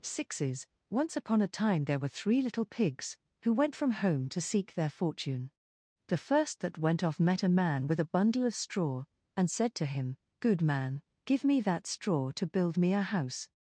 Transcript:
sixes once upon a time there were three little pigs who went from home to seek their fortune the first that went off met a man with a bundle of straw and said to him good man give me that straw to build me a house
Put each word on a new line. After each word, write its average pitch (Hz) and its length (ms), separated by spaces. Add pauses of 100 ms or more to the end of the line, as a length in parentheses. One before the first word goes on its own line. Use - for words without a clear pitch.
sixes - 600 (240)
once 277 260
upon 220 260
a 202 60
time 190 380
there 143 140
were 139 80
three 226 340
little 233 240
pigs - 520 (260)
who 233 100
went 285 220
from 277 160
home 165 380
to 180 120
seek 196 320
their 156 160
fortune 139 640 (560)
the 170 100
first 294 420
that - 180
went 165 260
off 160 160
met 180 240
a 190 60
man 165 380
with 160 140
a 175 80
bundle 226 380
of 233 80
straw 139 500 (320)
and 185 140
said 233 240
to 156 120
him 135 300 (240)
good 202 220
man 139 400 (220)
give 269 180
me 277 180
that 180 240
straw 139 460
to 170 160
build 175 320
me 180 160
a 202 80
house 185 480 (220)